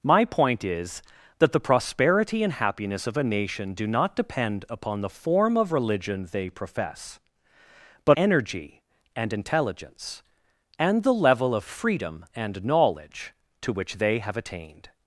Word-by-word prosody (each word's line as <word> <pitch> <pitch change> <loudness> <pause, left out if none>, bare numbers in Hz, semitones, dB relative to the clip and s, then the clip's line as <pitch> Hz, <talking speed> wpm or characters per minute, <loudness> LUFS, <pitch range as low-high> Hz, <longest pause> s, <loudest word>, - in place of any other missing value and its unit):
My 220 - +7
point 125 - +1
is 90 -2 -5 0.4
that - - +6
the - - +3
prosperity 215 +4 +3
and 200 -4 0
happiness 100 -4 -3
of - - -4
a 150 - +2
nation 100 -3 -3
do 105 +3 -5
not 120 - +1
depend 110 - -3
upon 105 -3 -6
the 100 - -4
form 205 - +2
of 220 -7 +1
religion 100 - -2
they 95 -1 -4
profess, 95 - -8 0.9
but 145 0 +8
energy 130 - 0 0.3
and 115 -1 -3
intelligence 105 -2 -4 0.6
and 200 +7 +3
the 260 - +5
level 130 - +4
of 105 - -3
freedom 85 - -4
and 100 -4 -7
knowledge 105 - +1 0.3
to - - -2
which - - -6
they 110 +2 +1
have 105 +2 -6
attained. 80 -8 -11
110 Hz, 145 wpm, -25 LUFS, 100-165 Hz, 0.9 s, but